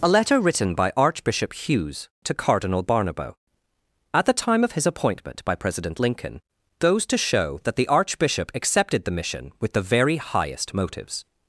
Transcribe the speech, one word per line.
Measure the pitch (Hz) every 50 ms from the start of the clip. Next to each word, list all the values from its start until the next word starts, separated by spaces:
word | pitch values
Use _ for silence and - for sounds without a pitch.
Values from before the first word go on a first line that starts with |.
| -
A | 175
letter | 185 214 220 - 285 262
written | 202 175 156 - 107 92 85
by | - 92 92 -
Archbishop | 131 135 156 165 - _ 120 110 - 110 - -
Hughes | - - - 151 107 78 73 69 - - _ _ _ _
to | - 139
Cardinal | - - - 117 98 - 92 92 92
Barnabo, | 90 - 117 113 101 87 80 - 71 60 - _ _ _ _ _ _ _ _ _ _ _ _ _ _ _ -
at | 156 185
the | - 254
time | - - - 226 226 240
of | 233
his | - 160 139
appointment | 175 - - - 120 95 - _ 69 - - -
by | - 90
President | - - 95 - - 85 85 80 -
Lincoln, | 123 120 120 - - - 58 - _ _ _ _ _ _ _ _
goes | - 170 190 226 -
to | - 254 233
show | - - - 104 85 73 69 73 _
that | - -
the | - 127
Archbishop | - 143 160 196 - - _ 170 139 - - - - -
accepted | 127 - - - 208 202 - - 110 -
the | - 87
mission | 85 78 - - 65 62 69 _ _
with | - 107 -
the | 107
very | 95 92 117 120 127 147 160
highest | 151 - - - 101 82 71 65 - - - -
motives. | 98 92 85 - - - - - - - _ _ _ _